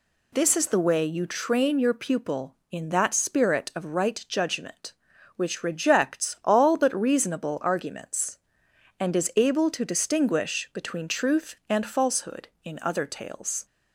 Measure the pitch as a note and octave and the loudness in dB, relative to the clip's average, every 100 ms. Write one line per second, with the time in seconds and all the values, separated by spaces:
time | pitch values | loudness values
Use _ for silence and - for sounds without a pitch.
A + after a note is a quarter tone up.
0 | _ _ _ C4 D#4+ E4+ - G3 E3+ E3 | _ _ _ 0 2 2 2 2 4 2
1 | D#3 E3 F3 - - A#3+ C#4 C#4+ B3 A#3+ | 0 -4 -6 -6 -2 0 2 2 2 0
2 | - B3+ G3+ C#3 C3+ _ _ E3+ D#3+ F3 | -2 -2 -2 -6 -6 _ _ -8 -2 0
3 | G#3 - - C#4+ A3 D3 - E3+ D#3 E3 | 2 0 0 2 2 2 -2 -10 -6 -2
4 | G#3 A#3 - G#3 E3+ - C#3 - - _ | -2 -4 -6 -2 -2 -4 -8 -16 -20 _
5 | _ _ - - F3 - E3+ D#3+ D4 B3+ | _ _ -18 -4 -4 -2 -6 -2 4 4
6 | C#3 - - - - G#3+ D4 D#4+ C#4 - | 4 -2 -8 -4 4 6 6 4 2 2
7 | A#3+ C#4+ F#3+ D#3+ D3+ D3 F3+ F3+ D3+ C#3 | 2 2 0 -4 -4 -2 -2 -2 -4 -12
8 | - - - - _ _ _ _ _ _ | -10 -6 -6 -8 _ _ _ _ _ _
9 | F#3+ F3 - - B3+ C#4+ D#4+ D#4 A3 G#3+ | 0 2 2 4 4 4 0 0 -4 -2
10 | - D#4 C4 D#3+ - - - - - E3+ | 0 2 2 2 -2 -6 -8 -12 -8 -8
11 | D#3+ - B3+ D#4 - - _ G#3+ G#3+ - | -6 -2 0 0 -2 -20 _ -2 0 0
12 | C4 B3+ - G1+ - _ E3+ D#3 - E3 | 0 0 -6 -14 -16 _ -14 -6 -4 -2
13 | D3 - - - - - - _ _ | -4 -8 -12 -10 -8 -8 -10 _ _